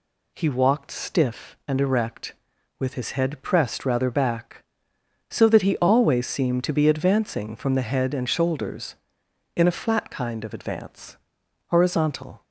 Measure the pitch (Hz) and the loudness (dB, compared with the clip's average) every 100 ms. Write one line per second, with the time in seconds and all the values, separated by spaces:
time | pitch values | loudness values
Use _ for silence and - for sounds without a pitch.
0 | _ _ _ - 156 127 131 143 - - | _ _ _ -4 -2 2 2 0 -6 -14
1 | - - 131 - - - - 135 139 127 | -4 0 0 -2 -20 -16 -4 -2 0 0
2 | 113 - - - _ _ _ _ 131 - | -2 -6 -18 -18 _ _ _ _ -6 -6
3 | 117 - 131 143 - 175 131 - 135 120 | -6 -2 -4 -4 0 0 0 -2 -2 0
4 | 127 120 131 113 - - _ _ _ _ | 0 0 -2 -2 -10 -20 _ _ _ _
5 | _ _ _ - 226 214 190 - 175 233 | _ _ _ 2 6 6 4 2 4 4
6 | 202 123 123 - 127 123 - 143 147 156 | 4 2 0 -2 0 0 0 2 2 4
7 | 180 208 208 - 107 113 139 131 110 131 | 2 2 -2 -6 -6 -4 0 0 0 -2
8 | 131 135 123 - 170 156 98 - - - | 0 -2 -4 0 0 0 -6 -8 -14 -18
9 | _ _ _ _ _ - 175 - - 220 | _ _ _ _ _ 2 2 2 -2 -4
10 | - - 120 113 107 110 - 95 - - | -4 -6 -6 -4 -8 -8 -6 -8 -10 -16
11 | - - _ _ _ _ _ 170 180 170 | -20 -20 _ _ _ _ _ 4 4 2
12 | 156 - - - _ | -2 -4 -14 -18 _